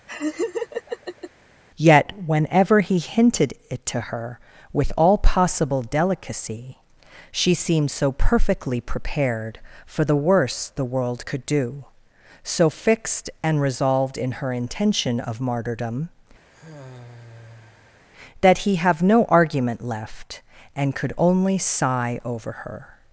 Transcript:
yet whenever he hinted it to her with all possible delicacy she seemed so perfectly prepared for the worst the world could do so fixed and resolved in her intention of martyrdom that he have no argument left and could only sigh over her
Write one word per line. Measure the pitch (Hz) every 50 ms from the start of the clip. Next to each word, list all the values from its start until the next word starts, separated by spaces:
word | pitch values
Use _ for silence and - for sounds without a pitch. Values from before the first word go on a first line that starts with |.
| _ - - - 294 302 302 - 370 440 - 453 480 - - - _ - 480 - _ - 359 _ - - _ _ _ _ _ _ _ _ _
yet | - 151 165 151 143 - - - 208 185
whenever | 151 156 156 156 - 151 180 190 - 220 214
he | 180 - 196 175
hinted | 156 - - 226 233 240 - - 156 123 - _ _ _
it | 131 - _
to | - - 123
her | - - - 117 113 117 120 - - _ _ - - _
with | - 143 139 - -
all | - 160 180 208
possible | 208 - - - 190 185 170 - - 160 131 139 135
delicacy | 120 113 - 147 170 190 185 - - - 120 - - - 110 117 123 131 - _ _ _ _ _ _ - - - - -
she | - - - 180 175
seemed | - - - 165 156 147 139
so | - - 147 139
perfectly | 135 - - - 240 226 - - 190 - - 139 123 120
prepared | - - - 123 - - - 151 139 127 117 110 110 113 - - - - - - -
for | - - - 156
the | 143 151
worst | 143 143 170 196 185 139 117 - - - - _
the | - 135
world | 123 127 131 123 123 123 120 -
could | - - 131 -
do | - 147 143 127 117 135 143 131 - _ _ _ _ _ _ _ - - _ -
so | - - - 170 156
fixed | - - - 220 226 220 - - - - - - - _
and | - 160 156 147
resolved | 143 139 127 - 143 131 131 131 135 131 135 -
in | 135 131
her | 120 - 143 131
intention | 123 123 120 117 - - 208 208 208 - - 131 120 117
of | - 123 113 113
martyrdom | 131 127 120 120 107 120 117 110 120 113 113 127 160 170 _ _ _ _ - _ _ _ _ _ - 160 156 143 135 131 127 123 120 120 120 117 117 117 117 113 113 113 113 - - - _ _ _ _ _ _ _ _ _ - - - _ -
that | - 185 185 -
he | - 208 196
have | 165 165 185 175 156
no | 175 190 214 233 220
argument | - 170 170 170 156 156 139 123 120 117 - 113
left | 123 117 107 110 - - - - _ - - _ _ - - - - _
and | 139 143 139 135
could | - - 135 -
only | - 165 175 180 185 185 190 190 180
sigh | - - - - 147 131 127 123 120 120 120 - -
over | 123 120 113 - 113
her | 107 - - - 101 104 127 - - _ _ _